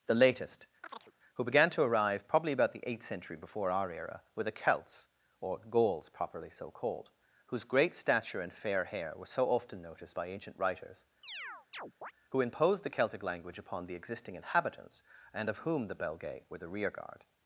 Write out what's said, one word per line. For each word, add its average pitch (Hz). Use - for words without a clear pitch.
The 120
latest, 123
who 123
began 147
to 165
arrive 107
probably 160
about 123
the -
eighth 117
century 90
before 95
our 92
era, 82
were 107
the 107
Celts -
or 92
Gauls 110
properly 82
so -
called, 95
whose 123
great 151
stature 113
and 87
fair 98
hair 85
were 90
so 127
often 110
noticed -
by 87
ancient 98
writers, 92
who 135
imposed 156
the 143
Celtic 110
language 87
upon 92
the 87
existing 98
inhabitants, -
and 107
of 107
whom 147
the 90
Belgae 80
were 87
the 82
rearguard. 90